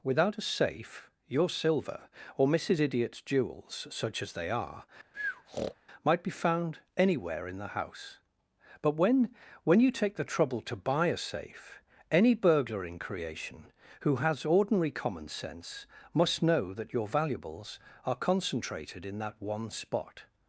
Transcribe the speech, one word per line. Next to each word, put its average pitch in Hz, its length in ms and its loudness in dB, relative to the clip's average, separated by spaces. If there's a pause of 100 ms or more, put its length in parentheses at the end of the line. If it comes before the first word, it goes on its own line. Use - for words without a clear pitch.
Without 156 340 2
a 208 40 -8
safe - 680 -4 (160)
your 156 240 2
silver, - 600 -2 (280)
or 135 100 6
Missus 156 340 4
Idiot's 127 400 2
jewels, 98 680 -2
such - 320 -4
as 98 100 -8
they 87 180 -4
are, 95 360 -4 (1200)
might 175 180 2
be - 80 -4
found 170 480 -2 (180)
anywhere 90 520 0
in 95 100 -8
the 101 100 -8
house. - 500 -8 (640)
But 151 140 0
when 226 400 4 (300)
when 185 160 8
you 254 100 6
take 208 240 -2
the 143 160 -4
trouble 127 300 2
to - 160 -6
buy 143 300 0
a 135 100 0
safe, - 640 -10 (300)
any 214 240 6
burglar 123 500 4
in 87 140 -8
creation 80 760 -8 (280)
who 143 160 2
has 147 280 -2
ordinary 180 460 4
common 85 360 -6
sense - 600 -12 (260)
must 160 300 2
know 127 320 2
that 107 180 -8
your 110 140 0
valuables 107 720 -4 (260)
are - 220 -2
concentrated 101 800 -2
in 98 120 -8
that 107 220 -8
one 107 300 -4
spot." - 540 -6 (240)